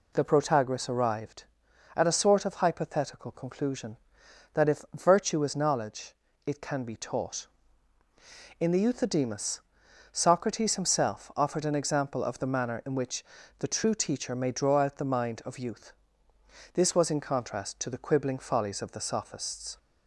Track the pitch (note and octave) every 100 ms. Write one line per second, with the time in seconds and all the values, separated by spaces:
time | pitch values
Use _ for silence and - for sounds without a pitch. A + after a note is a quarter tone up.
0 | _ - C#3+ D3 - D3+ B2+ B2+ - B2
1 | A#2+ A2 G#2+ - - _ _ _ _ -
2 | E3 D#3+ G#3 G3+ G3+ - F3 - E3 D#3
3 | C#3 - A#2+ - B2+ - C#3+ C3 A2 -
4 | _ _ - - _ - D3+ D3 - -
5 | - G3 - D#3+ C#3+ C#3+ D3+ C3 G#2+ -
6 | - _ _ _ - C#3 - C#3 A#2 G#2+
7 | - B2 F#2 - - _ _ _ _ _
8 | _ _ - - - - E3+ F3+ A3 A#3+
9 | A#3 E3+ B2 G#2 - - _ _ _ -
10 | - - F3 E3+ A3 - A3 - F3 -
11 | B2 G2 - - C#3+ D#3+ D3+ D3 C3+ D3
12 | C#3 C3+ A#2 - C3+ C3 A#2+ A#2 - C3+
13 | B2 - - - - _ C#3 - A3 G#3+
14 | - C#3 - B2 B2+ B2 C#3 C#3+ C#3 -
15 | C#3 B2+ A#2+ A2+ - B2+ B2 G2+ - _
16 | _ _ _ _ _ - - - F3+ F3+
17 | E3 D3+ - C3 A#2 G#2+ G2 - - B2
18 | - D3+ C3+ C3 - B2 G#2 G2 G#2 G#2+
19 | - A2+ - - - - - - _ _